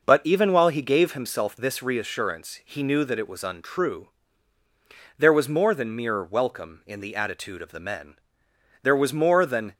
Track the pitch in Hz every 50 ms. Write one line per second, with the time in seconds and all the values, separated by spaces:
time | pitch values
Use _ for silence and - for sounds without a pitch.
0 | _ - 135 147 - 151 185 190 214 196 185 170 170 170 139 151 131 131 135 156
1 | 175 165 - 139 120 - - 120 107 104 - - 120 131 - - 127 127 127 117
2 | 104 - - - 113 95 85 80 - - - - _ _ - 147 143 135 143 147
3 | 147 127 120 110 107 98 95 87 98 92 90 82 - - - 180 180 143 95 80
4 | 92 _ _ _ _ _ _ _ _ _ _ _ _ _ _ _ _ _ - -
5 | - - _ - 151 156 156 151 131 135 151 160 196 220 208 135 120 110 110 117
6 | 120 117 110 101 90 82 98 117 127 120 - - 85 80 80 78 _ - 104 101
7 | 98 104 104 104 104 101 90 - - 101 95 85 82 80 - 80 85 98 104 82
8 | 73 73 73 _ _ _ _ _ _ _ _ _ _ _ _ _ - 131 139 139
9 | 143 131 135 151 156 170 175 180 185 143 123 113 110 101 -